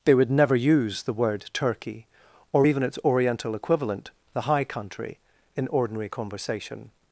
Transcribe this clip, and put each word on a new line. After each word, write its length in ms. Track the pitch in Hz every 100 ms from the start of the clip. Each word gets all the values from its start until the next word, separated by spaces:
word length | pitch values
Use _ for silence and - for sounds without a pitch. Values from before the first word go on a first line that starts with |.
They 80 | -
would 180 | 131 123
never 240 | 139 143
use 480 | 131 131 156 110 95
the 100 | -
word 320 | 107 117 104 -
'Turkey' 520 | - 131 110 - 110 _ _ _ _ _
or 160 | 139
even 180 | 147 139
its 160 | 127 -
oriental 500 | 151 127 123 117 117
equivalent, 560 | 107 - 165 123 101 - _ _
'The 100 | -
High 220 | 131 147
Country' 540 | 135 120 104 - 113 - _ _ _ -
in 120 | 131
ordinary 400 | 143 117 110 104
conversation. 840 | - 107 101 - 110 - 110 110 _ _